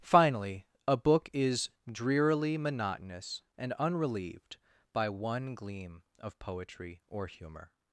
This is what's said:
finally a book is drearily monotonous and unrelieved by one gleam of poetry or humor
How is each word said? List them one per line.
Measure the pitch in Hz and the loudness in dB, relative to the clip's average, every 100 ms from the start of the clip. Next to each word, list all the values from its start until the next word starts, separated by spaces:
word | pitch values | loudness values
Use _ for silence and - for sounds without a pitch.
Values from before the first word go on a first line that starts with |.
finally | - 175 160 120 98 98 - _ - | 8 8 8 2 -4 -6 -12 _ 2
a | 135 | 4
book | 151 156 - | 6 4 4
is | 143 131 120 - _ - | 0 0 0 -4 _ -14
drearily | 107 123 139 151 156 151 156 | -4 0 4 4 2 0 -2
monotonous | 147 131 101 95 95 90 - - _ - | -2 -2 -4 -4 -8 -12 -10 -12 _ -10
and | 127 - | -8 -2
unrelieved | 160 175 151 107 90 85 _ - _ _ _ | 0 0 0 0 -4 -10 _ -20 _ _ _
by | 113 107 | -2 -2
one | 98 110 120 131 | -2 -4 -4 -4
gleam | 120 101 98 90 85 _ _ | -8 -10 -10 -10 -14 _ _
of | 110 - | -12 -10
poetry | - 92 92 - 90 87 _ | -10 -8 -10 -12 -14 -14 _
or | 104 95 | -8 -8
humor | - 82 78 80 _ _ | -10 -16 -16 -20 _ _